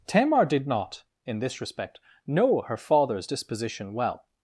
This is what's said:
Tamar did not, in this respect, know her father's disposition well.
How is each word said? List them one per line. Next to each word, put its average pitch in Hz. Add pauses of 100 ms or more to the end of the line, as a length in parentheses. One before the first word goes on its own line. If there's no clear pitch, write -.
Tamar 262
did 139
not, 110 (220)
in 110
this 127
respect, - (260)
know 180
her 117
father's 123
disposition 110
well. 113 (180)